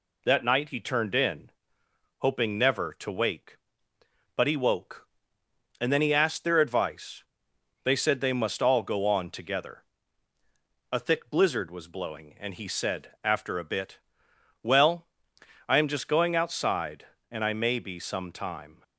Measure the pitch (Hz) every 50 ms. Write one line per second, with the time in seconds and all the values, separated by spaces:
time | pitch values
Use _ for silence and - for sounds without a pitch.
0 | _ _ _ _ _ 120 131 131 117 120 127 139 151 - - 117 - - 135 120
1 | 110 101 95 131 139 104 82 76 78 - _ _ _ _ _ _ _ _ _ _
2 | _ _ _ _ - 135 - - 120 107 104 104 123 135 120 101 90 80 78 _
3 | - 107 95 95 117 110 87 78 _ - - _ _ _ _ _ _ _ _ _
4 | _ _ _ _ _ _ _ - 123 135 160 139 127 120 104 90 - _ - -
5 | _ _ _ _ _ _ _ _ _ _ _ _ _ _ _ _ 123 127 143 143
6 | 151 147 147 147 156 160 - - _ 170 170 160 151 123 117 117 101 82 78 -
7 | - - - - _ _ _ _ _ _ _ _ _ _ _ _ _ 131 135 127
8 | - 156 139 131 139 131 127 127 117 104 - - 131 127 135 120 101 113 107 101
9 | 98 104 104 95 90 85 - - 87 85 98 92 76 - - - _ _ _ _
10 | _ _ _ _ _ _ _ _ _ _ _ _ _ _ _ _ _ _ - 120
11 | - - 160 156 - _ - 160 190 170 131 113 92 78 87 87 82 87 82 95
12 | 90 82 78 76 78 73 - - 98 101 92 - 107 90 - - - 107 92 80
13 | - - - _ - 107 107 - - - 95 87 82 78 107 95 95 - - _
14 | _ _ _ _ _ _ _ _ _ _ _ _ - 110 131 139 143 160 170 170
15 | _ _ _ _ _ _ _ _ - - - - - - 127 147 156 139 147 139
16 | - - 151 160 170 175 170 165 170 170 - - - 113 98 87 85 78 78 -
17 | - - _ _ _ _ 117 113 110 107 107 110 113 120 123 120 90 98 92 85
18 | - - - 95 92 87 85 - 101 92 85 76 73 76 78 78 _ _ _